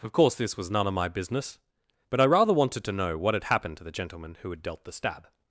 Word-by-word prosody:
Of 110 - -9
course 160 -5 +6
this 115 -5 -3
was 95 -1 -7
none 105 -1 +1
of 100 - -1
my 90 -1 0
business, 100 +9 -5 0.5
but 125 - -1
I 135 - +9
rather 215 +10 +6
wanted 140 -7 +1
to 105 - -3
know 95 -5 -2
what - - +1
had - - -3
happened 75 - 0
to - - -18
the 80 - -12
gentleman 85 -1 -9
who 95 - -9
had 85 -3 -11
dealt - - -9
the - - -13
stab. - - -6
95 Hz, 275 wpm, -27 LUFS, 85-125 Hz, 0.5 s, I